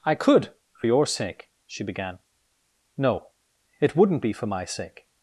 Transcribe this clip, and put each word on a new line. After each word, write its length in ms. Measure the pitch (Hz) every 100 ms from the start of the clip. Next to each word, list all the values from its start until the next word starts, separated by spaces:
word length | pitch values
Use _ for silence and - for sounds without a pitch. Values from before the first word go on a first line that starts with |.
"I 120 | 156
could 380 | 156 - 262 107 _ _
for 140 | _
your 200 | 113 127
sake," 440 | 143 - 101 - - _
she 180 | _ -
began. 360 | 101 92 92 90 _ _ _ _ _ _ _ -
"No, 300 | 135 101 - _ _ _ _ _
it 140 | 147
wouldn't 260 | 156 202 147
be 120 | 110
for 140 | 104 107
my 180 | 95
sake. 420 | 90 - 85 - _ _